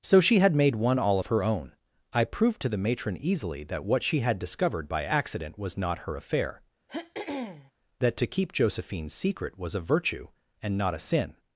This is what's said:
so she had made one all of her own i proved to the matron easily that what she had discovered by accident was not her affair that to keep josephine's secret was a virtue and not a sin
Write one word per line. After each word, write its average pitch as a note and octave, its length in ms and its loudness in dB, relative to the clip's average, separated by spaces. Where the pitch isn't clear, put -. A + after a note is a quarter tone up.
so F#3+ 160 8
she G3 200 6
had F3+ 160 4
made C#3+ 200 6
one A#2+ 220 2
all G2+ 220 4
of F#2 100 0
her G#2+ 160 2
own F#2 320 -2
i A#2+ 100 2
proved A3 380 0
to B2+ 80 -2
the A2 80 -2
matron G#2 400 -2
easily F#2+ 480 -4
that D#2 200 -6
what A#2+ 160 2
she D3 200 0
had A#2 180 0
discovered G2 480 -2
by D#2 160 -2
accident E2+ 560 -4
was G2 180 -6
not F2 300 -2
her D#2 80 -4
affair D2+ 460 -4
that A#2+ 200 0
to A#2+ 100 0
keep - 240 -2
josephine's G2 600 -2
secret F#3 440 -2
was F2 160 -6
a G2 60 -2
virtue E2+ 480 -2
and G2+ 160 -2
not F#2+ 160 0
a D#2 60 -6
sin G#2 340 0